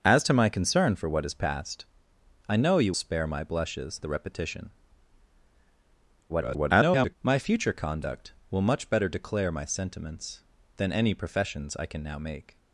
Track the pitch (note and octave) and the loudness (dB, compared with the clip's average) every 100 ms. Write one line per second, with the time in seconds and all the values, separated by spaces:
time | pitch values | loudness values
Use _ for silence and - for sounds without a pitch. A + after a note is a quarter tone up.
0 | F#2 C3 - C3 A2 G2+ F2 F3+ F3 F#2+ | 8 6 6 4 4 2 2 4 2 0
1 | E2 D#2 D2+ - D#2 C#2+ - - - _ | 0 -2 -2 -2 -2 -2 -8 -12 -16 _
2 | _ _ _ _ - G#2+ D3+ F#3 G#2 F2 | _ _ _ _ 0 2 4 4 4 0
3 | - E2 D#2+ D2 D2+ E2 D#2+ - C2+ - | -2 -2 0 -4 -2 -2 -2 -6 -8 -8
4 | D2+ D2 - - E2 - - _ _ _ | -6 -4 -6 -6 -8 -8 -14 _ _ _
5 | _ _ _ _ _ _ _ _ _ _ | _ _ _ _ _ _ _ _ _ _
6 | _ _ _ E2 D2+ D2 D2 F#2 D3+ F3+ | _ _ _ -2 -2 -2 4 6 6 4
7 | B2+ _ B2+ C3+ - A3+ A2+ - D#2 D#2 | 0 _ 0 0 0 0 0 -2 -4 -4
8 | C#2+ C2 - - - F#2+ G2 D3 - A2 | -6 -8 -14 -20 -4 0 2 0 0 0
9 | G2 F2+ - G#2 F#2 D#2 C#2+ - F2+ E2 | 0 -4 -4 -2 0 -2 -6 -6 -6 -8
10 | D#2 E2 - - _ _ _ - F#2+ F2+ | -10 -10 -14 -16 _ _ _ -4 -2 2
11 | A2+ F#2 F2 G2 G2 - D2 - D#2+ D#2+ | 2 0 -2 -2 -4 -6 -10 -8 -6 -6
12 | D2 D2 D#2 D2 - _ _ | -8 -8 -8 -10 -14 _ _